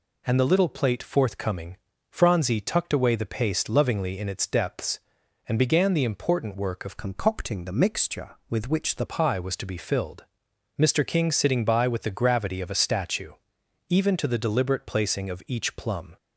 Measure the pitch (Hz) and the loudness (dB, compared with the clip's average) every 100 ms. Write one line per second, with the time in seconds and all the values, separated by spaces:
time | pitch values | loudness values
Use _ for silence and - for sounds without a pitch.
0 | _ _ - 127 131 190 180 - 135 123 | _ _ 0 2 4 4 2 2 0 0
1 | - 139 131 - - 90 85 90 _ _ | 0 2 2 0 -4 -4 -8 -12 _ _
2 | _ - 175 175 123 110 - 175 - 139 | _ 4 6 6 2 0 2 -2 2 2
3 | 123 113 107 - 113 95 - 120 135 104 | 2 2 -2 -2 -2 0 0 2 2 0
4 | 92 95 101 95 - 120 92 - - - | -2 -4 -6 -4 0 0 0 -6 -8 -8
5 | _ _ _ _ - 113 123 160 196 170 | _ _ _ _ -4 0 2 4 2 2
6 | 123 104 - 175 113 95 98 90 - - | 0 -2 -2 0 -2 -4 -4 -4 -10 -8
7 | 101 - 214 220 - 98 87 98 214 - | -8 0 -2 -2 -6 -6 -4 0 0 0
8 | - - - - _ 113 117 156 - - | -6 -8 -12 -16 _ -4 -2 -2 -2 -4
9 | 110 - 160 98 90 - 92 92 - 135 | -6 0 0 0 -4 -6 -6 -8 -2 -2
10 | 82 - _ _ _ _ _ - 156 - | -2 -10 _ _ _ _ _ 0 2 2
11 | 135 170 165 - 143 127 110 113 127 117 | 0 0 0 0 2 2 2 2 2 0
12 | 110 95 123 120 104 92 90 98 - 107 | -4 0 2 2 0 -4 -4 -2 0 0
13 | 90 - 80 - _ _ _ _ _ 175 | -2 -8 -8 -18 _ _ _ _ _ 2
14 | 196 190 135 117 110 107 127 135 - 110 | 2 0 0 0 2 0 2 -2 0 -2
15 | 107 - 98 90 - 120 - - 113 92 | 0 -2 -4 -6 -4 -4 -4 -6 -4 -4
16 | 76 85 _ | -8 -20 _